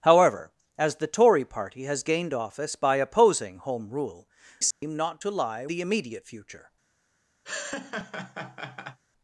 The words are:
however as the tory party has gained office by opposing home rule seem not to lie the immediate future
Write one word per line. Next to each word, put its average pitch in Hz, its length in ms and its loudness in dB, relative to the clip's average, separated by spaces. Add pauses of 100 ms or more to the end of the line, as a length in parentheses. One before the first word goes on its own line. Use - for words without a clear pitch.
however 165 500 6 (260)
as 151 180 0
the 156 120 -6
tory 202 380 6
party 113 380 -10
has 139 180 -4
gained 160 320 -2
office 123 420 -6
by 135 200 2
opposing 139 640 2
home 113 300 -8
rule 107 380 -8 (340)
seem - 360 -4
not 160 240 -4
to 202 100 -4
lie 127 360 -4
the 170 140 -6
immediate 175 460 -4
future - 440 -20 (2500)